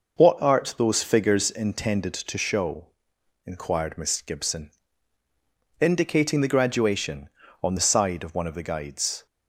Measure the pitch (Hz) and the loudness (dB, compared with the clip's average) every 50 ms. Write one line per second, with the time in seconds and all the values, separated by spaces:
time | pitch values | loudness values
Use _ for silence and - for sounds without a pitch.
0 | _ _ _ - 156 - - - 147 143 139 - - - - - 120 113 104 - | _ _ _ 6 6 6 6 4 2 4 4 2 0 -4 -2 0 2 2 2 0
1 | - - - 113 95 104 104 101 - - - - 110 104 95 - - 113 104 101 | 0 2 2 4 4 4 2 4 2 -2 -4 -2 -4 -4 -4 -2 -2 -2 -2 0
2 | 87 90 - - - - - 98 - - - 104 92 80 71 78 82 _ _ _ | -2 -4 -6 -8 -10 -8 -6 -6 -4 -2 0 0 0 -2 -4 -8 -14 _ _ _
3 | _ _ _ _ _ _ _ _ _ - 90 - - - 90 82 80 78 - - | _ _ _ _ _ _ _ _ _ -16 -14 -12 -4 -2 -2 -2 -2 -4 -8 -8
4 | 78 - - - _ - 80 71 - - - 82 76 73 _ _ _ _ _ _ | -6 -6 -6 -6 _ -10 -10 -8 -6 -8 -6 -8 -12 -14 _ _ _ _ _ _
5 | _ _ _ _ _ _ _ _ _ _ _ _ _ _ _ _ 151 170 180 170 | _ _ _ _ _ _ _ _ _ _ _ _ _ _ _ _ 2 2 2 2
6 | 165 - - 156 147 147 - 147 139 131 135 131 127 123 120 120 113 107 101 - | 0 0 2 0 2 2 2 0 0 2 2 2 2 2 2 2 2 2 0 -2
7 | - - 73 69 69 - _ _ - - - _ - 90 92 87 - - - 117 | -4 -8 -8 -10 -14 -18 _ _ -20 -20 -12 _ -4 -2 -2 0 0 2 4 4
8 | 101 92 90 85 - 82 - 90 85 82 76 87 82 90 82 78 73 73 69 - | 2 2 -2 -6 -8 -8 -6 -4 -6 -4 -6 -8 -6 -6 -6 -6 -8 -10 -8 -6
9 | - - - - - _ _ _ _ | -6 -6 -6 -10 -16 _ _ _ _